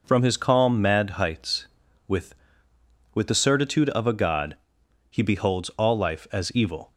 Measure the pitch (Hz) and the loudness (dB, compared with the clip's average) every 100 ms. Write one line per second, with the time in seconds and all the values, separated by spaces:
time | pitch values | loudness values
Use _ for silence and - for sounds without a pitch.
0 | - 127 123 - - 127 127 117 101 104 | 2 2 2 0 2 4 4 2 2 2
1 | 101 90 90 80 - - - _ _ _ | 0 -2 -4 -4 -8 -8 -10 _ _ _
2 | - 95 - - _ _ _ _ _ _ | -4 -4 -4 -20 _ _ _ _ _ _
3 | _ 104 107 - 143 139 139 156 143 113 | _ -6 -2 2 2 2 0 0 0 0
4 | 113 110 90 78 76 - _ _ _ _ | -2 0 0 0 -4 -10 _ _ _ _
5 | _ - 107 98 101 92 87 - 110 113 | _ -4 -2 0 0 -2 -6 -2 0 0
6 | 90 80 - 98 90 123 104 80 - | -2 -6 -8 -6 -4 -2 -2 -4 -14